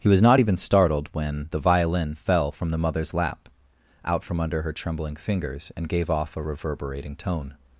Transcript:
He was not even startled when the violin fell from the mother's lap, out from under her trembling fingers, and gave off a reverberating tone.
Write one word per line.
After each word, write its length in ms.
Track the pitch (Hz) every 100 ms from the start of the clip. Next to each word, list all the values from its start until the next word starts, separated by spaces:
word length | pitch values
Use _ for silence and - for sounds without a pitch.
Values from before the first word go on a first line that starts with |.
He 80 | 104
was 120 | 98
not 200 | 117 131
even 180 | 107 90
startled 520 | - 98 87 76 73
when 380 | - 76 73 73
the 80 | 78
violin 560 | 82 90 85 87 76
fell 380 | 76 - 90 73
from 160 | - 82
the 80 | 80
mother's 360 | 82 78 80
lap, 360 | 87 82 - - _ _ _ _ _
out 180 | - 85
from 160 | - 85
under 240 | 82 78
her 80 | 80
trembling 460 | 76 85 82 78 76
fingers, 560 | - 98 76 69 -
and 140 | - 82
gave 200 | 87 85
off 280 | 78 78 80
a 60 |
reverberating 760 | 78 73 80 71 71 69 69
tone. 420 | 71 98 82 67 - _